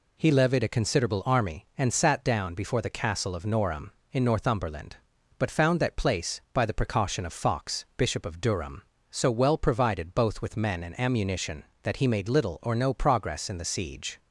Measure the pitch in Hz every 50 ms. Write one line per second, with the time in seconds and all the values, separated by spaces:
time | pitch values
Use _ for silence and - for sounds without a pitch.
0 | _ _ _ _ - 160 143 131 131 123 131 127 113 104 - 123 107 - - 147
1 | 120 92 107 98 - 131 127 127 110 87 78 90 _ _ _ - 139 120 - -
2 | - 156 139 - _ 135 117 107 95 87 87 90 98 - - 117 - 101 - -
3 | - 113 98 - - 101 90 85 87 107 110 110 104 87 78 73 76 101 _ _
4 | _ _ - 139 123 120 113 101 - 135 117 98 90 80 76 - 52 - - -
5 | _ _ _ _ _ _ _ _ 131 120 - - 156 160 175 160 147 - _ -
6 | - 151 110 85 - - - - _ _ _ 131 120 107 - - 120 - - 120
7 | 104 92 - - 92 80 - - - 123 87 71 _ - - - - _ _ -
8 | 135 - - 101 - 101 80 87 - 117 107 87 73 71 69 - _ _ _ _
9 | _ _ - - - 135 113 113 127 139 160 156 - 160 123 123 127 117 98 82
10 | 82 87 - - 117 107 - - 120 104 - 110 110 107 92 85 85 87 82 -
11 | 127 127 127 113 98 95 92 87 - - 80 76 - _ _ _ _ 113 98 -
12 | 139 127 113 101 92 107 127 151 127 95 82 - - 117 117 117 127 135 131 -
13 | - 151 127 110 - 87 76 - - - 101 85 85 - - - 92 71 67 71
14 | - - - - _ _